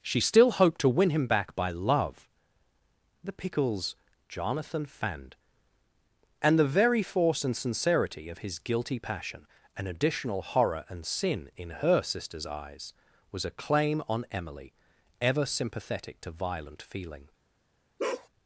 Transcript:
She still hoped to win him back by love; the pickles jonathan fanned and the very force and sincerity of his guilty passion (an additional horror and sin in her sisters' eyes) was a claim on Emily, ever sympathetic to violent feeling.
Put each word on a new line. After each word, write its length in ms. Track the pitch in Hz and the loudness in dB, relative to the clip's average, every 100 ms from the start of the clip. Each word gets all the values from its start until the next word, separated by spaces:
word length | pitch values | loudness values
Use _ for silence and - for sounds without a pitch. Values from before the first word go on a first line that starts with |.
She 180 | - 123 | 0 0
still 320 | - 220 247 | 6 8 8
hoped 300 | - 180 - | 8 4 6
to 80 | 131 | 4
win 220 | 123 190 | 6 4
him 160 | 156 123 | 2 2
back 280 | 107 98 | 2 0
by 160 | - 90 | -2 -2
love; 580 | 85 101 143 82 65 _ _ _ _ _ _ _ _ _ _ | 0 2 2 0 -6 _ _ _ _ _ _ _ _ _ _
the 100 | 180 | -12
pickles 640 | - 185 - 131 101 - - _ _ _ | -8 -4 0 0 0 -6 -10 _ _ _
jonathan 580 | - 92 143 143 156 147 | -6 -2 -2 -4 -6 -6
fanned 500 | - 107 76 65 - _ _ _ _ _ _ _ _ _ _ | -4 -6 -6 -12 -20 _ _ _ _ _ _ _ _ _ _
and 160 | 147 160 | 4 6
the 60 | |
very 380 | 143 151 240 233 | 6 4 4 2
force 440 | 190 185 165 151 | 0 2 2 2
and 120 | 135 117 | -2 -2
sincerity 720 | 123 113 170 165 95 - 80 | -4 -2 2 2 0 -6 -10
of 120 | 85 | -8
his 180 | 101 85 | -8 -8
guilty 420 | - 117 117 123 | -2 -2 -2 -6
passion 460 | - 98 - - - _ _ - | -4 -8 -8 -14 -20 _ _ -8
(an 100 | 95 | -8
additional 560 | 85 156 - 131 95 | 0 0 0 -4 -4
horror 420 | - 131 110 80 - | 0 4 4 2 -6
and 180 | 90 78 | -10 -8
sin 440 | - 190 110 67 - | -4 -2 -2 -6 -12
in 140 | 85 | -12
her 320 | 82 156 170 | -2 2 2
sisters' 440 | - 90 - 80 80 | 2 -8 -8 -10 -8
eyes) 480 | 73 71 71 - _ _ _ _ | -8 -10 -14 -18 _ _ _ _
was 120 | 95 | -6
a 60 | 90 | -6
claim 520 | - - 147 151 156 - | -8 0 2 2 -2 -2
on 160 | 113 120 | -4 -2
Emily, 440 | 98 82 71 69 _ _ _ _ _ | -8 -8 -12 -16 _ _ _ _ _
ever 260 | 123 139 139 | 0 0 -2
sympathetic 720 | - 120 113 - 104 - - | -2 -4 -6 -6 -8 -8 -12
to 100 | - | -12
violent 520 | 82 90 87 73 76 | -6 -4 -4 -8 -14
feeling. 460 | - 98 87 71 69 _ _ _ _ _ _ _ 349 - - _ | -12 -10 -8 -12 -16 _ _ _ _ _ _ _ -6 -6 -12 _